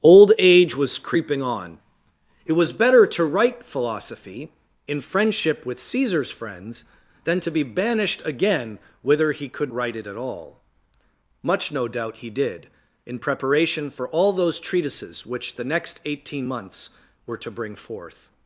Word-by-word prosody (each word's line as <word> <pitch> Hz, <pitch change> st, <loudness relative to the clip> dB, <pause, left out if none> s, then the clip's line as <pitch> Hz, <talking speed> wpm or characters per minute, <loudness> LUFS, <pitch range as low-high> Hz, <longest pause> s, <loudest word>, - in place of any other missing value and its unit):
Old 200 Hz, +6 st, +12 dB
age 180 Hz, -2 st, +7 dB
was 140 Hz, -2 st, +3 dB
creeping 145 Hz, -4 st, -2 dB
on. 95 Hz, -10 st, -6 dB, 0.7 s
It 160 Hz, -, +1 dB
was 170 Hz, 0 st, +3 dB
better 235 Hz, 0 st, +7 dB
to 170 Hz, -, +1 dB
write 240 Hz, +10 st, +1 dB
philosophy, 115 Hz, -, -7 dB, 0.4 s
in 145 Hz, 0 st, -4 dB
friendship 195 Hz, -, +1 dB
with 125 Hz, 0 st, -8 dB
Caesar's 185 Hz, -, +1 dB
friends, 110 Hz, +1 st, -11 dB, 0.4 s
than 170 Hz, +2 st, 0 dB
to 170 Hz, -1 st, -1 dB
be 160 Hz, -1 st, 0 dB
banished 200 Hz, -, 0 dB
again 145 Hz, -, -2 dB, 0.2 s
whither 150 Hz, +1 st, +2 dB
he 145 Hz, -1 st, -8 dB
could 140 Hz, +1 st, -6 dB
write 120 Hz, -1 st, -4 dB
it 110 Hz, -2 st, -10 dB
at 100 Hz, -, -10 dB
all. 125 Hz, +2 st, -10 dB, 0.8 s
Much -, -, 0 dB
no 125 Hz, -5 st, -3 dB
doubt 115 Hz, -2 st, -7 dB
he 120 Hz, -, -12 dB
did, 135 Hz, +6 st, -5 dB, 0.4 s
in 125 Hz, 0 st, -10 dB
preparation 145 Hz, +3 st, 0 dB
for 125 Hz, -1 st, -8 dB
all 185 Hz, +5 st, +3 dB
those 180 Hz, -4 st, 0 dB
treatises 140 Hz, -, -2 dB
which 125 Hz, +1 st, -5 dB
the 120 Hz, -, -7 dB
next 165 Hz, +6 st, -2 dB
eighteen 145 Hz, -3 st, -6 dB
months 120 Hz, -8 st, -4 dB, 0.4 s
were -, -, -8 dB
to -, -, -7 dB
bring 110 Hz, -3 st, -9 dB
forth. -, -, -15 dB
145 Hz, 155 wpm, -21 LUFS, 120-175 Hz, 0.8 s, Old